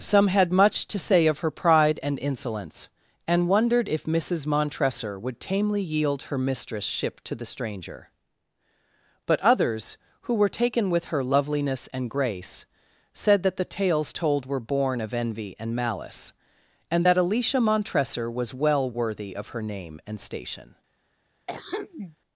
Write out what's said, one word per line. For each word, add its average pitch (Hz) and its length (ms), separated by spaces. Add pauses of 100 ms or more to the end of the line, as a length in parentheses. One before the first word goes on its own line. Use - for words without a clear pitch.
Some 202 280
had 185 220
much 190 360
to - 100
say 175 300
of 156 120
her 160 120
pride 156 500
and 143 160
insolence, 113 720 (380)
and 175 200
wondered 226 400
if 151 200
Missus 160 400
Montressor 143 720
would 117 200
tamely 208 440
yield 151 400
her 135 160
mistress 131 440
ship - 400
to - 120
the 117 100
stranger. 95 640 (1160)
But 160 140
others, 156 580 (220)
who - 120
were 208 160
taken 233 400
with 170 160
her 139 180
loveliness 143 680
and 127 160
grace, 110 560 (480)
said 202 300
that 185 140
the 185 140
tales 165 400
told 143 360
were 135 120
born 131 420
of 110 120
envy 113 460
and 113 160
malice, 104 580 (560)
and 175 160
that 180 140
Alicia 214 420
Montressor 202 720
was 123 240
well 139 340
worthy 107 460
of 101 140
her 113 140
name 95 440
and 107 140
station. - 560 (1600)